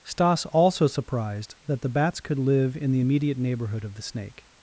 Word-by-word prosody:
Stas 175 Hz, -2 st, +2 dB
also 165 Hz, 0 st, +5 dB
surprised 110 Hz, -6 st, -5 dB
that 140 Hz, -5 st, -2 dB
the 135 Hz, -, -2 dB
bats 150 Hz, +7 st, +1 dB
could 150 Hz, -4 st, -4 dB
live 135 Hz, -1 st, +2 dB
in 145 Hz, -4 st, -1 dB
the 130 Hz, -1 st, +2 dB
immediate 140 Hz, +2 st, +1 dB
neighborhood 120 Hz, -4 st, -3 dB
of 100 Hz, -2 st, -10 dB
the 110 Hz, -, -14 dB
snake. 105 Hz, -3 st, -10 dB
135 Hz, 195 wpm, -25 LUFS, 115-150 Hz, -, also